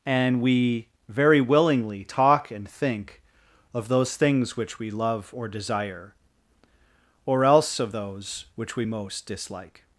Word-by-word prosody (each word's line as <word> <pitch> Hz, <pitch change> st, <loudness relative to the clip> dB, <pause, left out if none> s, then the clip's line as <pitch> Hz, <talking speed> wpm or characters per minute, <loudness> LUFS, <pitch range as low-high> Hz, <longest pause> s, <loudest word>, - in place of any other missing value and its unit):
And 130 Hz, -2 st, +2 dB
we 125 Hz, -2 st, +2 dB, 0.2 s
very 145 Hz, +5 st, +6 dB
willingly 130 Hz, -8 st, +3 dB
talk 140 Hz, +6 st, +3 dB
and 105 Hz, -2 st, -11 dB
think 110 Hz, -3 st, -5 dB, 0.5 s
of 120 Hz, -3 st, -6 dB
those 130 Hz, 0 st, +1 dB
things 135 Hz, -6 st, +1 dB
which 115 Hz, -, -6 dB
we 110 Hz, -1 st, -7 dB
love 110 Hz, -1 st, -3 dB
or 120 Hz, -2 st, -8 dB
desire, 105 Hz, -3 st, -6 dB, 1.1 s
or 130 Hz, 0 st, +2 dB
else 150 Hz, +3 st, +5 dB
of 115 Hz, -, -3 dB
those 100 Hz, -3 st, -9 dB
which 115 Hz, +2 st, -9 dB
we 120 Hz, -, -2 dB
most 110 Hz, -3 st, -7 dB
dislike. -, -, -11 dB
120 Hz, 140 wpm, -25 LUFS, 105-130 Hz, 1.1 s, very